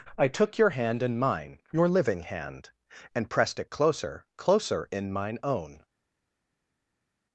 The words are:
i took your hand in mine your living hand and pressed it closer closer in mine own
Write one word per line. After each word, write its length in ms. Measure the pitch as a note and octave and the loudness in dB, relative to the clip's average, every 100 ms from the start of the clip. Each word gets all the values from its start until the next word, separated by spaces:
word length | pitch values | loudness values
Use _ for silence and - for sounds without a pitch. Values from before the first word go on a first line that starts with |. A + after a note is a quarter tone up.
| - - | -16 0
i 100 | C3+ | 0
took 300 | - G#3+ - | 4 0 4
your 140 | G#3+ | 2
hand 320 | C3 A#2 A#2 | 4 0 0
in 160 | B2 A#2 | 0 0
mine 420 | C3 F2+ C#2+ - _ | 0 0 -6 -18 _
your 140 | D#3 F3 | 2 4
living 360 | F3+ C3 F2+ | 4 2 -2
hand 480 | E2 F2+ C#2+ C2 - _ _ - - | -6 -8 -8 -12 -18 _ _ -20 -8
and 140 | A#2+ A2+ | -6 0
pressed 320 | - A2+ - | 2 2 0
it 80 | F#2 | -10
closer 560 | - D#3 - - - _ - | 0 0 0 -6 -10 _ -4
closer 500 | - G#3 - F#2 - | 2 2 2 -4 -2
in 220 | G2 G2 | -6 -4
mine 260 | G2 G2+ A#2 | -4 -6 -6
own 400 | C#3 A#2+ D2+ C#2+ _ _ _ _ _ _ _ _ _ _ _ _ _ _ _ | -4 -4 -6 -16 _ _ _ _ _ _ _ _ _ _ _ _ _ _ _